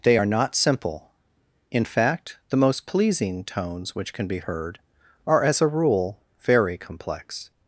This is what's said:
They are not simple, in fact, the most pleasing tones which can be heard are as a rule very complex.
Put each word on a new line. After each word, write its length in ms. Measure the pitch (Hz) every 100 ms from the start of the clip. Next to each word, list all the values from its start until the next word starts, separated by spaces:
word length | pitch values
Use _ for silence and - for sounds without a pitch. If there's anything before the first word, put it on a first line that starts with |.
They 140 | 120
are 120 | 117 101
not 280 | 107 135
simple, 560 | - - 131 85 78 _ _ _ _ _ _ _
in 120 | 123
fact, 540 | 110 - 117 165 - - _
the 60 | 135
most 300 | 135 131 -
pleasing 560 | 185 220 180 98 90
tones 540 | 95 - 87 87 90 -
which 160 | 92
can 160 | - 95
be 100 | 92
heard 400 | 90 82 82 92 _ _ _ _ -
are 160 | 156
as 180 | 143 147
a 60 | 156
rule 540 | 156 160 98 92 107 _ _
very 380 | - 123 95 87
complex. 760 | - 82 - 78 - - - _